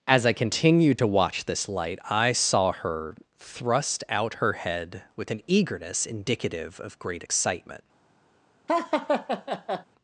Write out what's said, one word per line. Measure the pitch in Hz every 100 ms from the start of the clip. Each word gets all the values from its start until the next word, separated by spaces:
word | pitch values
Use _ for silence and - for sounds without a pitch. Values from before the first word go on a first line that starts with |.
| -
As | 131
I | 117
continued | 107 113 - 165 170 156 127
to | 113
watch | 98 87 - -
this | 87 -
light, | 95 82 92 -
I | 107 120
saw | 120 - 110 92
her | - 90 80 78 - - _
thrust | - - 120 123 - - -
out | 104 113 -
her | 113
head | 95 92 87 85 98 - -
with | 110
an | 113 -
eagerness | 196 170 92 85 101 -
indicative | 110 95 143 101 85 80 -
of | 104 -
great | 95 87
excitement. | - - 107 87 - - _ _ _ _ _ _ _ _ - 339 339 294 - 285 - 220 - 202 - 185 - _